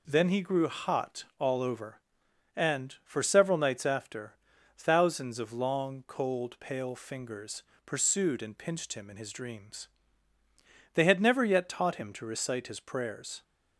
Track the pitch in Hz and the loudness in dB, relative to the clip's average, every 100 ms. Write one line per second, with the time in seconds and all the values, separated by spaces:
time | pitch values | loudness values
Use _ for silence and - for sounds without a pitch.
0 | - 147 180 202 185 185 156 - - 143 | 2 4 4 2 2 2 2 0 0 0
1 | - - - _ 135 127 127 113 107 - | 0 -12 -18 _ 0 2 -2 -4 -10 -14
2 | _ _ _ _ _ - 160 139 131 - | _ _ _ _ _ 0 0 0 -6 -14
3 | _ 151 147 196 190 170 143 127 147 135 | _ -2 6 6 6 4 2 2 0 -2
4 | - 113 107 _ _ _ _ _ - 160 | -4 -12 -12 _ _ _ _ _ 2 6
5 | 175 156 127 113 110 117 127 135 135 135 | 4 2 -8 -6 -6 -4 -2 -2 -4 -10
6 | - - 131 127 120 - - 131 127 123 | -12 -4 -2 -2 -6 -10 -8 -6 -6 -8
7 | - 135 120 104 107 - _ _ - 143 | -10 -12 -10 -12 -10 -14 _ _ -8 0
8 | - 196 190 123 107 104 - 165 - 113 | 2 4 2 0 -6 -8 -8 -6 -8 -12
9 | 101 104 107 - 123 110 101 - - _ | -12 -12 -12 -10 -10 -12 -16 -18 -18 _
10 | _ _ _ _ _ _ _ - _ - | _ _ _ _ _ _ _ -20 _ 4
11 | 165 190 220 254 226 185 180 - 180 - | 6 6 4 4 4 2 2 -2 -2 -2
12 | 104 98 113 110 - 127 120 104 - 135 | -10 -10 -8 -4 -2 -4 -4 -14 -8 -6
13 | 117 104 123 - _ _ _ | -4 -8 -12 -16 _ _ _